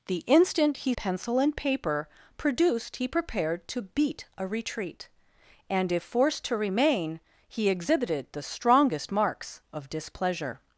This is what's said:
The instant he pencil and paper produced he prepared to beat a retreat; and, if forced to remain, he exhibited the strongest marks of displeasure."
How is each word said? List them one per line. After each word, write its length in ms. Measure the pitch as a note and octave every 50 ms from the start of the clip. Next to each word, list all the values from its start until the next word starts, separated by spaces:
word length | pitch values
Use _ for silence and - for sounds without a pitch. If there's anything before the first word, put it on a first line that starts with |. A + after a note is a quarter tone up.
| _
The 160 | - F#3 E3+ -
instant 520 | - C4 E4 F#4 - - - D4+ D4 C#4
he 160 | - - C4
pencil 480 | A#3+ - - - F#3 F3+ - A#3+ A#3 C4
and 180 | C#4 D4+ D4
paper 520 | - - C#4+ C4 C4+ - E3 D3 D3 D#3 - _ - - _ _
produced 600 | - - D4 B3+ A#3 E4+ F4+ A#3 A#3 - - -
he 120 | - B3+ B3+
prepared 580 | - E4 E4 - - A3 D#3+ D#3+ E3+ F3 _ -
to 140 | - B3+
beat 440 | G3+ F#3 _ C#4 D4+ B3+ - - - _ _
a 100 | - F#3+
retreat; 640 | F#3 G#3 A3+ A3+ - - A#3 G3 E3 - _ - - _ _ _ _ _ _ _ - - _ _ _
and, 220 | G3 F#3+ F#3 F3
if 120 | F3 F3
forced 420 | - - - A#3+ C4 D4+ D4 - -
to 100 | - B3
remain, 640 | G#3 G#3+ G3+ F#3+ A3 C4+ D#4+ C#4 G3 D#3+ D#3 D#3+ D#3+ _ _ _ _ _ _
he 220 | - A3+ G#3+ G3
exhibited 560 | F#3+ F3+ E3+ B3+ D#4 D4 B3+ F3+ D#3+ C#3 B2+ _
the 100 | - D3
strongest 720 | C#3+ - - - - A#3+ A#3+ C4+ D4 B3+ E3 C#3+ - -
marks 480 | G3 G#3 G#3+ F3 - _ - - - - _ _
of 160 | - D3+ C#3 C3+
displeasure." 720 | - D#3 - - _ - F#3 F#3 F3+ D#3 D#3 C3 A#2+ C3 _ _ _